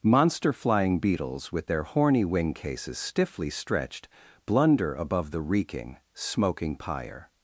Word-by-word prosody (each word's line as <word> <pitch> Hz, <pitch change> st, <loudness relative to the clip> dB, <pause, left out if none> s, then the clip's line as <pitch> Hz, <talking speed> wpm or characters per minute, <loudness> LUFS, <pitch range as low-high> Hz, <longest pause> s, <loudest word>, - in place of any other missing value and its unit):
Monster 145 Hz, +7 st, +5 dB
flying 100 Hz, -8 st, +2 dB
beetles 75 Hz, -9 st, -2 dB
with -, -, -4 dB
their 80 Hz, -2 st, -1 dB
horny 140 Hz, -, +3 dB
wing 85 Hz, -4 st, 0 dB
cases 65 Hz, -1 st, -7 dB
stiffly 175 Hz, -, -1 dB
stretched, -, -, -4 dB, 0.4 s
blunder 150 Hz, +2 st, +4 dB
above 90 Hz, -6 st, -3 dB
the 85 Hz, -, -4 dB
reeking, 75 Hz, -7 st, -3 dB
smoking 80 Hz, -3 st, -1 dB
pyre. -, -, -9 dB
95 Hz, 130 wpm, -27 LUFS, 80-130 Hz, 0.4 s, Monster